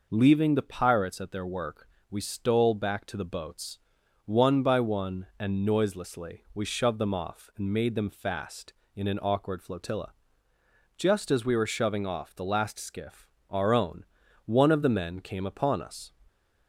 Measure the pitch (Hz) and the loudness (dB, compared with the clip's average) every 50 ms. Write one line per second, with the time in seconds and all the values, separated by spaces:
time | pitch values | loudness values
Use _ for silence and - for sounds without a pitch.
0 | _ _ 101 110 123 139 151 151 156 156 147 135 - _ - - 127 123 123 107 | _ _ 2 6 8 8 8 6 6 2 2 2 0 _ -4 2 4 4 4 4
1 | 95 92 - - 95 90 - 95 92 92 90 92 82 76 - - - _ _ _ | 2 -2 -6 -10 -12 -8 -8 -8 -6 -6 -6 -6 -6 -8 -10 -14 -20 _ _ _
2 | _ _ 98 104 - - - - _ 123 117 117 117 117 113 104 104 101 101 107 | _ _ -8 -6 -6 -6 -12 -2 _ 4 6 6 6 4 4 2 -2 -4 -4 -4
3 | - - - 101 95 87 - 87 78 73 - - - - - _ _ _ _ _ | -8 -10 -8 -8 -6 -6 -6 -8 -8 -10 -12 -14 -14 -14 -14 _ _ _ _ _
4 | _ _ _ _ _ - 104 117 127 135 139 139 127 135 127 127 120 110 107 98 | _ _ _ _ _ 0 2 4 4 6 4 4 4 4 2 2 2 0 -2 -2
5 | 95 95 92 92 92 - _ _ 107 98 98 98 98 107 107 110 110 101 92 92 | -2 -4 -6 -8 -10 -14 _ _ -4 -2 -2 0 2 2 2 2 2 0 -2 -8
6 | 87 - - 90 85 82 87 - _ _ - 101 104 - - - 127 120 110 107 | -12 -12 -12 -12 -12 -12 -14 -16 _ _ -8 -6 -6 -4 -2 0 0 0 0 0
7 | 110 101 98 90 82 76 - - - - _ - 98 98 101 110 117 120 110 110 | -2 0 0 -2 -4 -6 -10 -16 -20 -20 _ -6 -4 -2 0 0 0 0 0 -2
8 | 107 98 - - - 98 90 78 71 - - - - - _ _ _ _ _ 101 | -4 -4 -6 -6 -6 -4 -4 -4 -8 -10 -14 -18 -18 -20 _ _ _ _ _ -4
9 | 98 101 98 - - 101 101 95 - - 92 87 - - 95 85 - - 113 98 | -4 -2 -2 -2 0 0 -2 -2 -2 -8 -8 -8 -8 -10 -12 -10 -8 -6 -6 -6
10 | 82 - _ _ _ _ _ _ _ _ _ _ _ _ _ _ _ _ _ - | -8 -10 _ _ _ _ _ _ _ _ _ _ _ _ _ _ _ _ _ -2
11 | - 180 208 202 - - 143 123 113 127 123 113 110 104 - - 120 107 101 104 | 2 2 2 2 2 0 0 0 2 0 2 2 2 0 0 0 0 0 0 -2
12 | 101 95 90 78 71 - _ - 92 92 104 104 107 107 - - - - - 92 | -2 -4 -4 -6 -8 -10 _ -8 -4 -2 0 0 0 -2 -6 -14 -16 -12 -12 -12
13 | 78 - - - - _ _ _ _ _ 98 98 98 104 117 120 101 80 82 90 | -14 -14 -18 -20 -20 _ _ _ _ _ -2 0 2 4 4 2 2 0 -6 -14
14 | - _ _ _ _ _ _ _ _ - 110 127 139 151 160 151 147 131 113 98 | -20 _ _ _ _ _ _ _ _ 0 4 6 6 6 6 4 2 2 0 0
15 | 85 85 87 92 - - 104 95 95 98 - - - 143 127 87 - - - - | -2 -4 -8 -10 -10 -8 -8 -6 -6 -6 -4 -2 0 0 0 -2 -4 -10 -14 -18
16 | - - _ _ - _ _ _ _ _ _ _ _ | -18 -20 _ _ -20 _ _ _ _ _ _ _ _